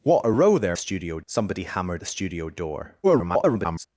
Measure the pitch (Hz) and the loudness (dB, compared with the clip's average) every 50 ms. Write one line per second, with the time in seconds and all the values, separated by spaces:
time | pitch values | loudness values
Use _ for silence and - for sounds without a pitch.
0 | _ 143 170 135 - 113 107 123 175 208 208 160 104 90 87 - - - 98 90 | _ 4 4 4 4 2 4 4 4 4 4 4 2 0 -2 -2 -4 -6 -6 -6
1 | 85 82 80 80 78 - - 120 107 92 - 95 92 - - 98 90 90 87 82 | -4 -6 -8 -8 -10 -4 -4 -2 -2 -2 -4 -6 -6 -4 -4 -4 -4 -4 -6 -6
2 | - - - - 98 92 90 85 80 80 78 - 87 78 76 - - - _ _ | -8 -10 -8 -6 -6 -6 -4 -6 -8 -8 -8 -8 -8 -6 -6 -8 -10 -14 _ _
3 | - 190 170 127 95 87 87 - - 165 120 101 98 87 82 82 - _ _ | 2 4 4 4 2 2 0 2 2 2 2 2 0 -2 -2 -4 -10 _ _